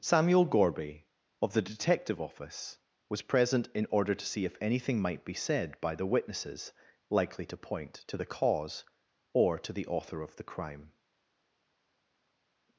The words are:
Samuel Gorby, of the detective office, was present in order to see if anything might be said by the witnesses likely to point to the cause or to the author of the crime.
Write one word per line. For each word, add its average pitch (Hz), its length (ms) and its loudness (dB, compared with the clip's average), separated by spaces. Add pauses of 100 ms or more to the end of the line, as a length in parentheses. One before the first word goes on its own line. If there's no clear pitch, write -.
Samuel 175 420 6
Gorby, 85 600 2 (380)
of 98 100 -2
the 110 80 4
detective 110 580 0
office, - 600 -10 (280)
was 104 140 -4
present 123 540 2
in 107 160 0
order 101 240 4
to - 100 -12
see 101 200 -2
if 87 140 -4
anything 120 400 0
might 90 240 -2
be 90 120 -8
said 98 440 -2
by 80 140 -2
the 90 140 -2
witnesses 95 680 -4 (380)
likely 92 340 0
to 87 120 -10
point 78 360 -8 (140)
to - 100 -8
the 90 80 -4
cause 80 600 -2 (480)
or 92 240 4
to - 160 -10
the 98 120 -4
author 82 360 -4
of - 140 -12
the - 80 -14
crime. 76 500 -10 (1800)